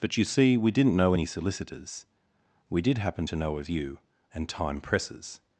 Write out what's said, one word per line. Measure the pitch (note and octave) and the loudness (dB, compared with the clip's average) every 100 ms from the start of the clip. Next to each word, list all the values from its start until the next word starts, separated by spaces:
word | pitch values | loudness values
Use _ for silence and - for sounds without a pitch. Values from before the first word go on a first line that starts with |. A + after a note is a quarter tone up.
'But | G2+ - | -2 0
you | |
see | G2 - C3 B2 | 0 4 4 6
we | A2 | 4
didn't | G#2+ C3+ | 4 4
know | F2+ F#2 | 6 6
any | F2+ D#2 | 4 0
solicitors; | E2 F2+ - - - - - - _ _ _ _ _ _ | -4 -4 -4 -10 -12 -14 -18 -20 _ _ _ _ _ _
we | E2+ | 0
did | F#2 B2 | 0 0
happen | G2 - | -2 -4
to | D#2+ | -4
know | D#2+ D#2 D2+ | -2 -4 -4
of | D2 | -4
you, | E2 C#2 C#2 _ _ _ | -4 -4 -10 _ _ _
and | E2 D#2+ | -8 -8
time | - D#2 D2 | -4 -4 -4
presses. | - F#2+ - - - - _ | -2 -2 -2 -14 -16 -20 _